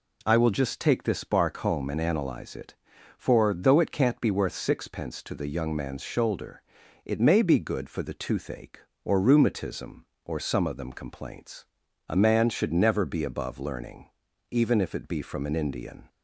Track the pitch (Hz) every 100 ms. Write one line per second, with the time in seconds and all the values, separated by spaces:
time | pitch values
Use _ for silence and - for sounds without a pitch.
0 | _ _ 107 117 120 104 127 - 151 131
1 | - 95 - 98 82 - 101 80 67 76
2 | 82 80 67 58 52 55 - _ _ -
3 | - _ - 120 107 90 120 147 165 -
4 | 127 - 110 98 95 - - - - -
5 | 69 - - 69 71 80 80 78 69 67
6 | - - 117 101 53 - _ _ - _
7 | - 92 123 202 180 135 78 69 67 -
8 | 87 - - 107 - 53 50 - _ _
9 | - 98 104 147 113 - 64 55 60 57
10 | _ _ - 78 - 107 85 65 64 -
11 | 64 - 64 50 - - _ _ _ _
12 | - 87 110 110 117 - 87 85 110 98
13 | 82 82 71 65 65 64 71 64 57 50
14 | - _ _ _ _ 120 113 113 92 78
15 | - 80 69 76 71 80 76 65 55 -
16 | - _